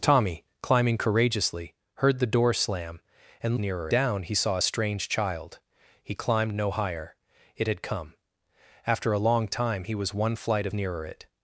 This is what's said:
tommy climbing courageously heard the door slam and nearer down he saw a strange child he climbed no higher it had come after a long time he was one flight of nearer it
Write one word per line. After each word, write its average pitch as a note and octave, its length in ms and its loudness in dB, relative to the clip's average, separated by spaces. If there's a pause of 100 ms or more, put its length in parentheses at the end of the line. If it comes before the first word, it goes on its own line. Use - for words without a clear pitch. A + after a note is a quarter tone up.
tommy A2+ 420 4 (180)
climbing A#2+ 360 4
courageously G#2+ 760 0 (200)
heard C3+ 240 2
the B2+ 60 4
door A#2+ 280 4
slam E2+ 460 -4 (420)
and A#2 160 0
nearer F#2 320 -2
down A#2 340 0
he G2+ 120 -4
saw G2+ 220 0
a F2+ 60 0
strange G#2 480 -2
child F2 520 -4 (420)
he - 120 -8
climbed A2 400 0
no G#2 160 0
higher F2+ 440 -4 (420)
it A2+ 120 0
had G#2+ 140 -2
come E2 320 -8 (720)
after A#2 260 0
a G#2 60 2
long A2+ 280 2
time G#2+ 380 -4
he A2 100 -4
was G2+ 180 -4
one G#2+ 240 0
flight G#2 300 0
of G2 80 -2
nearer F#2 320 -4
it - 220 -12 (180)